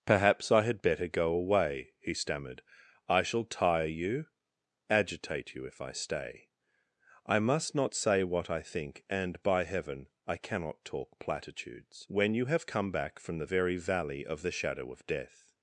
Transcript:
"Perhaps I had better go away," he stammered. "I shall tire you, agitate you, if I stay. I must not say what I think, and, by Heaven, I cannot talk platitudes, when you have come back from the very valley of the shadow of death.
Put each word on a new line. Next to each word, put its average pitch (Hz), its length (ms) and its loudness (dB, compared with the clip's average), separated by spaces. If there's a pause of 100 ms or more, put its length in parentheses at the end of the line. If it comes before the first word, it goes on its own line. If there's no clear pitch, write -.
"Perhaps 101 460 6
I 110 120 8
had 110 180 -2
better 87 260 2
go 85 260 2
away," 87 640 0
he 87 140 -4
stammered. 71 500 -6 (440)
"I 90 160 4
shall 117 220 -2
tire 85 400 2
you, 90 420 -4 (640)
agitate 85 640 0
you, 65 120 -8
if - 140 -14
I 65 120 -8
stay. - 580 -8 (760)
I 107 140 2
must 131 360 0
not 135 180 2
say 98 300 4
what 87 260 0
I 82 120 -2
think, - 480 -8
and, 92 340 -4
by 92 200 4
Heaven, 76 460 -6 (160)
I 87 120 -2
cannot 85 460 -6
talk - 360 -8
platitudes, - 920 -10
when 101 240 2
you 123 140 0
have 160 180 0
come 98 260 -2
back 76 280 -4
from 85 180 -6
the 78 80 -2
very 92 340 2
valley 85 480 -2
of 80 160 -6
the 87 100 -2
shadow 67 400 -4
of - 140 -16
death. - 580 -6